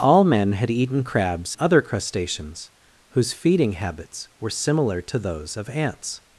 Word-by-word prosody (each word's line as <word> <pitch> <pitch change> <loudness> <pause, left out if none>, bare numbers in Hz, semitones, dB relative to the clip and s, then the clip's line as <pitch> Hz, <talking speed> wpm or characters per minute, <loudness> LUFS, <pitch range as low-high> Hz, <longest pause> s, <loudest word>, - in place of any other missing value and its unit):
All 190 +3 +8
men 105 - +4
had 115 +4 -1
eaten 130 +3 +1
crabs 90 -6 -2
other - - +6
crustaceans, 85 -2 -5 0.4
whose 125 -1 +2
feeding 165 - +3
habits 95 - -8
were 110 - -6
similar 140 - +1
to 90 +9 -4
those 85 -7 -7
of 105 -2 -8
ants. 150 -2 -4
110 Hz, 150 wpm, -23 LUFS, 90-140 Hz, 0.4 s, All